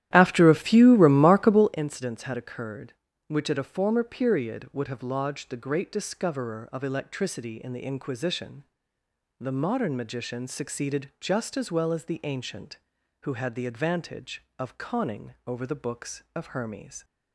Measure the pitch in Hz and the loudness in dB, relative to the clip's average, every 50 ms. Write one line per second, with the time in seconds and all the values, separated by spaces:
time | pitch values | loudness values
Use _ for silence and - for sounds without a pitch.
0 | _ _ - 180 185 - - - 175 160 156 - - - 220 226 240 254 247 220 | _ _ 6 6 6 6 6 8 8 8 8 6 2 4 8 10 10 10 10 10
1 | 170 143 139 139 147 165 196 196 - 233 196 214 214 - - 156 151 143 - - | 8 8 8 8 8 8 8 8 6 4 6 6 4 4 0 -4 -6 -6 -6 -8
2 | 127 123 113 - - 135 127 123 - - - - 117 110 104 - - 113 _ _ | -8 -8 -8 -8 -10 -10 -10 -10 -10 -12 -12 -10 -10 -10 -10 -14 -16 -20 _ _
3 | _ _ _ _ _ _ 156 151 147 - 147 139 131 - _ 185 190 208 226 240 | _ _ _ _ _ _ -4 -4 -2 -2 -4 -4 -4 -6 _ -2 0 0 0 0
4 | 233 233 - - 254 240 214 151 120 113 110 113 120 123 - 135 139 131 135 113 | -2 -4 -6 -2 0 2 2 0 0 -4 -8 -10 -14 -10 -8 -8 -6 -6 -8 -10
5 | 127 123 131 135 139 143 139 - - _ 131 117 - 131 143 170 202 _ - 214 | -8 -6 -4 -4 -4 -4 -6 -10 -12 _ -12 -12 -6 -4 -4 -4 -4 _ -6 -8
6 | - - - _ - 175 147 135 123 113 110 110 117 - - 131 135 135 135 135 | -8 -8 -8 _ -6 -4 -4 -4 -8 -8 -8 -12 -12 -12 -10 -8 -6 -4 -6 -6
7 | 131 _ - - 196 185 - - 117 117 110 110 - 127 123 123 - 131 139 127 | -8 _ -8 -6 -6 -6 -6 -10 -10 -12 -12 -12 -12 -10 -10 -8 -8 -8 -8 -8
8 | - - 131 113 147 175 175 - 113 113 120 135 _ _ _ _ _ _ _ _ | -8 -10 -8 -4 -4 -6 -4 -6 -10 -14 -16 -20 _ _ _ _ _ _ _ _
9 | _ _ _ _ _ _ _ _ 117 135 131 135 147 180 240 262 247 156 135 123 | _ _ _ _ _ _ _ _ -8 -6 -4 -2 -2 -2 -2 -2 -2 -4 -4 -6
10 | 120 117 - 120 117 - 123 120 127 123 - - 143 123 - - 143 139 139 143 | -6 -8 -8 -10 -10 -8 -10 -10 -10 -10 -10 -10 -10 -10 -6 -6 -4 -4 -4 -4
11 | 131 139 _ _ - - 180 220 - - - 277 240 - 170 165 165 165 165 160 | -6 -8 _ _ -4 -2 -2 -2 -2 -6 -8 -8 -6 -4 -4 -2 -2 -2 -4 -6
12 | - - 165 - - 147 139 127 120 - - - - - - _ _ _ _ _ | -6 -8 -8 -8 -6 -6 -6 -6 -8 -10 -14 -14 -16 -18 -20 _ _ _ _ _
13 | _ _ _ _ - - 135 110 131 127 113 123 123 123 117 110 151 165 175 180 | _ _ _ _ -8 -8 -6 -4 -6 -6 -4 -4 -6 -6 -4 -4 -2 -2 -2 -4
14 | 151 - - - 127 - - - _ _ _ - 131 - _ - - - - 240 | -6 -10 -14 -14 -14 -14 -16 -18 _ _ _ -10 -10 -10 _ -16 -10 -6 -4 -4
15 | 214 131 104 104 - 131 - _ _ - 123 117 127 127 156 139 - 120 120 _ | -4 -4 -6 -8 -14 -18 -20 _ _ -10 -8 -8 -6 -8 -8 -6 -6 -8 -8 _
16 | - - - - _ _ _ 165 160 - - 135 120 113 104 95 - - - - | -12 -16 -16 -16 _ _ _ -12 -12 -8 -8 -8 -8 -8 -10 -12 -16 -18 -20 -20
17 | _ _ _ _ _ _ | _ _ _ _ _ _